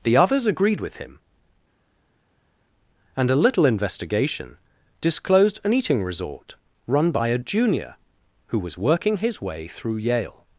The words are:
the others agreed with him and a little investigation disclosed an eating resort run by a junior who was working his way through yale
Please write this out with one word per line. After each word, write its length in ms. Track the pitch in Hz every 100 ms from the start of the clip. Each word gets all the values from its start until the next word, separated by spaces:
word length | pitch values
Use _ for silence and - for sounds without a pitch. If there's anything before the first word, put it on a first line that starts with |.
the 140 | 120 120
others 300 | 190 269 233
agreed 340 | 165 202 180
with 160 | 90 -
him 220 | 65 64 _ _ _ _ _ _ _ _ _ _ _ _ _ _ _ _ _ _ _ -
and 140 | 127
a 100 | 135
little 240 | 220 -
investigation 920 | 147 107 98 - 85 104 143 - 64 67 _ _ _ _
disclosed 580 | 165 - - 190 208 208
an 100 | 196
eating 300 | 254 - 123
resort 520 | 90 85 82 69 - - _ _ -
run 240 | 139 170
by 180 | 127 117
a 100 | 123
junior 560 | 123 208 240 135 62 - _ _ _ _ _
who 120 | 110
was 180 | 90 87
working 400 | 107 165 208 208
his 220 | 220 214
way 260 | 98 80 82
through 300 | - 117 110
yale 480 | 113 120 90 - _